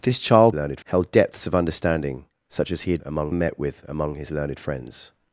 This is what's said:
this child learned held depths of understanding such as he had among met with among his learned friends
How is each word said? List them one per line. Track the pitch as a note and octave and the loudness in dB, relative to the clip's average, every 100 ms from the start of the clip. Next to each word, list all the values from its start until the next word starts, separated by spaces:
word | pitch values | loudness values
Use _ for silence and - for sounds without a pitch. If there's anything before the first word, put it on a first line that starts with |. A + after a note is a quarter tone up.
this | - B2 | 0 -2
child | - A2+ A2+ | 6 8 8
learned | D#2 D2 C2+ | 4 -6 -8
held | - F#2 - | -2 0 4
depths | A2+ G2 - - | 2 2 -2 0
of | |
understanding | F2+ E2+ - F2 D#2+ C#2+ C2 - _ _ | 0 0 0 0 0 -2 -8 -14 _ _
such | - D2 | -4 -4
as | E2+ | -2
he | F#2 | -2
had | E2 | -4
among | - D#2 D2+ | -4 -6 -2
met | F2 E2+ - | -2 -2 -2
with | C#2+ - - | -6 -8 -10
among | D2+ D2+ D2 | -4 -4 -6
his | D2 | -6
learned | D2+ D2 C2+ | -6 -4 -6
friends | - C2+ A#1+ - - _ _ | -8 -8 -10 -14 -16 _ _